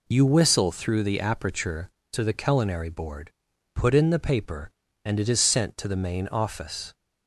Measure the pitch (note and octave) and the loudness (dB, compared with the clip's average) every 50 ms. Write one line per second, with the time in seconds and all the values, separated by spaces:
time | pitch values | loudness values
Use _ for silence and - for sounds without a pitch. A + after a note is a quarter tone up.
0 | _ _ A#2 B2+ C#3 C3+ C#3+ E3 E3 D#3 - A#2+ G2 F2 - - - - A2+ G#2+ | _ _ 4 4 6 6 6 6 6 6 4 2 2 0 -2 -4 -2 0 0 0
1 | G#2 G2+ G2+ - F#2+ G#2+ A#2 - - G2 - - - F#2 D#2+ D#2 F2 - _ _ | 0 0 -2 -2 -2 -2 -4 -2 -4 -6 -6 -4 -6 -6 -6 -6 -8 -12 _ _
2 | _ _ - - A2+ G#2+ G#2+ - - - C#3+ C3+ A2+ G2 F2+ E2 E2 E2+ E2 - | _ _ -6 -2 -2 -2 -2 -2 0 2 2 2 2 0 -2 -4 -6 -6 -8 -8
3 | E2 D2 D2 D2 D2 - _ _ _ _ _ _ _ _ _ - - B2 B2+ D3 | -8 -8 -10 -12 -14 -16 _ _ _ _ _ _ _ _ _ 0 2 4 6 6
4 | D#3 E3 E3+ D3+ - - C#3 A2 - - D2+ D2 D#2 - _ _ _ _ _ _ | 4 4 2 0 0 0 0 0 -2 -4 -10 -12 -12 -14 _ _ _ _ _ _
5 | _ G#2+ G#2 G#2 G#2 A2 B2 A2 - - - B2+ G#2 - - - - G2+ G2 F#2+ | _ -2 0 0 2 2 2 2 2 2 2 0 0 -2 -6 -8 -6 -4 -2 -2
6 | F#2+ F2+ F2+ F#2 F#2+ - - A2 A2 G#2 - - E2 - - - - - _ _ | -2 -2 -2 -4 -4 -4 -2 -2 -2 -2 -4 -10 -12 -12 -10 -12 -12 -14 _ _
7 | _ _ _ _ _ | _ _ _ _ _